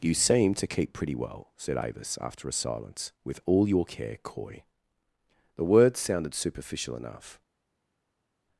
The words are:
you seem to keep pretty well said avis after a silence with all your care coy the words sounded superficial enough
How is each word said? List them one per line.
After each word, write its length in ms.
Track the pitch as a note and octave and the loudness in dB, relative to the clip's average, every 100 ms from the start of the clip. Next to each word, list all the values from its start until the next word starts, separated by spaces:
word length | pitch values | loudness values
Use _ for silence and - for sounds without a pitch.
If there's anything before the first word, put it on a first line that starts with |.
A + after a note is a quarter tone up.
you 120 | E2 | 2
seem 400 | E2+ - B2 G2 | 2 4 6 4
to 100 | G2+ | 2
keep 280 | - - E2 | -2 -2 -2
pretty 200 | - D2+ | -4 -6
well 400 | B1+ A1 G1+ - _ | -4 -6 -10 -16 _
said 200 | - B1+ | -4 -4
avis 400 | A1 - - - | -4 -8 -10 -8
after 300 | A#1+ - C2+ | -8 -8 -6
a 40 | |
silence 580 | - B1 A1+ G1+ - - _ | -4 -4 -6 -8 -12 -12 _
with 160 | - C#2 | -10 -6
all 240 | - F#2 G#2 | 4 4 6
your 160 | F#2 | 4
care 320 | E2 - A1 - | 2 -6 -10 -8
coy 400 | - - G#1 - _ _ _ _ _ _ _ _ _ - | -12 -12 -12 -16 _ _ _ _ _ _ _ _ _ -4
the 100 | E2 | 6
words 340 | G#2+ B2 B2 | 8 8 4
sounded 340 | - F2+ D#2 | -2 -2 -2
superficial 640 | - F2 - - C#2+ - A#1+ | -4 -6 -6 -10 -8 -8 -8
enough 420 | A#1+ G#1 - - _ _ _ _ _ _ _ _ _ _ _ | -10 -14 -20 -20 _ _ _ _ _ _ _ _ _ _ _